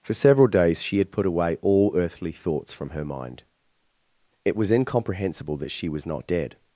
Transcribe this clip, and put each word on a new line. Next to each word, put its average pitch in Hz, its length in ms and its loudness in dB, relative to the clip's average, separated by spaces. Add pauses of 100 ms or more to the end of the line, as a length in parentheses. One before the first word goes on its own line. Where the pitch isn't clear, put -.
For - 140 -6
several 139 320 6
days 87 340 4
she - 160 -2
had 98 140 0
put 98 160 -2
away 85 340 0
all 98 340 4
earthly 87 360 -2
thoughts - 420 -6
from 71 160 -12
her 76 160 -8
mind. 64 380 -10 (1000)
It 92 120 0
was 104 160 0
incomprehensible 98 880 -2
that 69 140 -8
she - 160 -6
was 76 180 -6
not 78 220 -8
dead. 82 300 -4 (180)